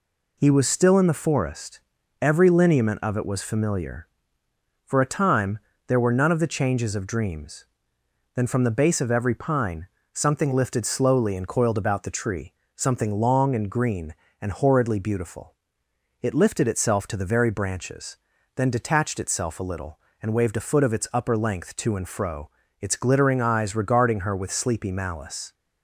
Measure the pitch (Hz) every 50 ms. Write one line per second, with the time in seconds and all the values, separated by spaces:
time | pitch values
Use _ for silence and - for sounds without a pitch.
0 | _ _ _ _ _ _ _ _ 143 143 139 139 131 - - - 180 185 190 196
1 | 185 175 151 - - 160 151 127 87 71 73 - - - - - _ _ _ _
2 | _ _ _ _ 127 143 151 165 185 185 175 175 175 175 160 131 113 107 104 -
3 | - 107 98 107 - 95 101 95 - - 113 107 107 107 101 92 80 65 62 78
4 | - _ _ _ _ _ _ _ _ _ _ _ _ _ _ _ _ _ - 135
5 | 131 - - - 196 190 151 110 101 98 104 110 _ _ _ _ _ - 123 127
6 | 120 120 120 127 143 165 175 156 165 - - - 143 127 127 120 117 110 98 107
7 | 95 98 - 113 110 98 82 78 73 73 - - _ _ _ _ _ _ _ _
8 | _ _ _ _ _ _ _ 127 123 117 - 131 123 120 110 139 143 170 165 -
9 | 143 113 120 120 120 127 113 - - - 156 143 120 - 82 80 87 _ _ _
10 | _ _ _ - - 147 147 - 160 139 131 131 127 - - 123 104 - - -
11 | 131 131 131 127 117 104 95 92 92 - - 127 120 117 107 107 95 107 101 98
12 | - - - - - 117 95 78 67 - _ _ _ _ _ - - 135 123 -
13 | 120 107 104 101 110 120 127 135 135 139 131 113 107 95 - 120 123 120 104 90
14 | 80 78 - _ _ _ _ _ - 101 92 - 139 139 135 127 120 113 110 101
15 | 95 110 101 92 87 - - - - - _ _ _ _ _ _ _ _ _ _
16 | _ _ _ _ - 123 - 143 190 220 - - 147 117 - - - 120 104 101
17 | - - - 95 98 87 113 120 120 117 101 107 101 95 92 90 - - - -
18 | - - - _ _ _ _ _ _ _ _ - 131 131 117 113 - - 165 151
19 | 151 - - - - - - - 90 85 - - 95 92 87 78 73 76 78 _
20 | _ _ _ _ - 110 110 117 120 113 101 113 - - - 147 139 120 110 107
21 | - - - 120 - - 117 107 110 110 98 87 - - - - - 120 104 95
22 | 90 - - - 107 87 78 73 76 - _ _ _ _ _ _ - 98 - -
23 | - 123 135 135 143 135 131 127 120 117 117 110 110 104 107 110 104 - 120 120
24 | 123 117 113 101 90 107 98 92 95 90 - - - 127 120 104 - 98 92 95
25 | 95 92 85 76 69 - - - - - _ _ _ _ _ _